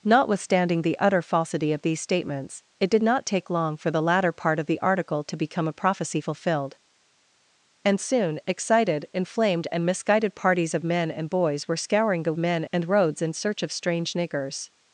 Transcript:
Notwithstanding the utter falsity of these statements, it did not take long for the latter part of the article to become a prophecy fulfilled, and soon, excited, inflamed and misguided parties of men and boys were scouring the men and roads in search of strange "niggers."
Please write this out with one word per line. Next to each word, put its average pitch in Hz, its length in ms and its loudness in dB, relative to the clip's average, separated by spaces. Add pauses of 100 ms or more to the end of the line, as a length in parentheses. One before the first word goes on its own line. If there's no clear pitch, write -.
Notwithstanding 190 760 4
the 160 160 0
utter 196 240 4
falsity 165 500 0
of 147 120 -4
these 160 180 -2
statements, 143 640 -6 (160)
it 190 100 2
did 220 140 4
not 240 220 2
take - 260 -2
long 160 260 0
for 160 140 -2
the 160 100 0
latter 175 300 2
part 160 260 0
of 160 80 -4
the 165 140 -2
article 175 440 0
to - 140 -8
become 160 300 -2
a 151 60 -4
prophecy 185 460 -2
fulfilled, 151 600 -4 (1040)
and 196 160 2
soon, 180 480 0
excited, 190 680 0
inflamed 185 600 0
and 170 120 0
misguided 202 500 0
parties 180 380 2
of 156 100 -2
men 165 280 0
and 160 180 -6
boys 156 380 0
were 170 100 -2
scouring 202 460 0
the 160 140 0
men 165 340 -2
and 170 180 -2
roads 180 320 2
in 160 120 -2
search - 280 -4
of 160 100 -4
strange 170 420 -4
"niggers." 147 580 -6 (220)